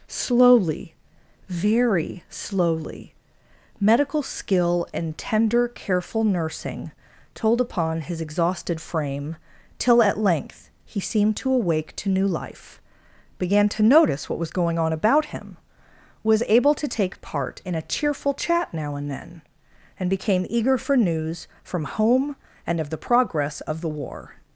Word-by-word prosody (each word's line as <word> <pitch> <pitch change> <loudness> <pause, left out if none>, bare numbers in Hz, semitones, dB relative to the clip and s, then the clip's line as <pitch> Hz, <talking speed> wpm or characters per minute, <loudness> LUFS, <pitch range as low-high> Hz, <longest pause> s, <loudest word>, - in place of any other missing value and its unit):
Slowly, 240 - +4 0.5
very 195 -1 +1
slowly, 170 -5 -3 0.7
medical 275 +8 +3
skill 175 -7 0
and 160 -2 -4
tender, 225 +2 +2
careful 205 -1 -2
nursing 175 -7 -2 0.4
told 230 +2 +2
upon 165 -9 -2
his 165 +1 -6
exhausted 165 +1 -2
frame 150 -1 -4 0.4
till 240 -1 +6
at 205 - +2
length 190 -8 -1 0.2
he 205 - -5
seemed 210 +1 +1
to 265 0 0
awake 165 -11 0
to 200 - -3
new 190 +1 +2
life, 175 -5 -7 0.6
began 205 +3 +3
to 215 +1 -1
notice 255 - +5
what - - -3
was 165 -1 -4
going 170 -2 0
on 160 -1 +1
about 225 - +3
him, - - -11 0.7
was 220 +1 +3
able 245 +7 +5
to 295 - -4
take 195 -8 -2
part 140 -4 -5
in 180 - -5
a 160 - -2
cheerful 285 - -1
chat 340 - -1
now 150 -3 -4
and 145 0 -5
then, 165 +4 -9 0.6
and 185 -1 -2
became 190 -1 0
eager 235 +3 +2
for 275 +2 0
news 165 -6 0 0.2
from 175 -4 -4
home 255 - +1 0.3
and 170 -1 0
of 150 - -6
the 160 - -4
progress 160 - +1
of 155 +1 -5
the 165 -1 -3
war. 150 -3 -8
185 Hz, 145 wpm, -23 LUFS, 160-235 Hz, 0.7 s, till